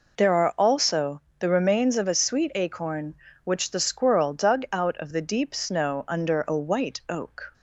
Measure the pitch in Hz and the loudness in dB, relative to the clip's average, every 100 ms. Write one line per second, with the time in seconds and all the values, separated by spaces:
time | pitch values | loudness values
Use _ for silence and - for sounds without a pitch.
0 | _ - 196 175 170 - 208 277 - 160 | _ 2 4 4 2 4 2 4 2 0
1 | 143 143 _ _ 180 180 185 214 254 233 | -2 -6 _ _ 2 2 4 4 2 2
2 | 190 175 - 262 320 202 175 - 165 156 | 0 0 0 0 -2 -2 -4 -4 -6 -4
3 | 151 - - - - 180 - 185 - - | -6 -12 -20 -12 -6 -4 -4 -4 -4 0
4 | 254 208 147 147 202 262 254 185 175 - | 2 4 2 2 2 2 -2 -2 -2 -2
5 | 151 160 156 220 285 - - 180 147 139 | -6 -6 -2 -4 -2 -6 -4 0 0 -2
6 | - 170 165 156 147 156 147 220 190 - | -4 -4 0 0 0 -4 0 -2 -2 -8
7 | - 165 104 - - _ | -8 -8 -8 -12 -18 _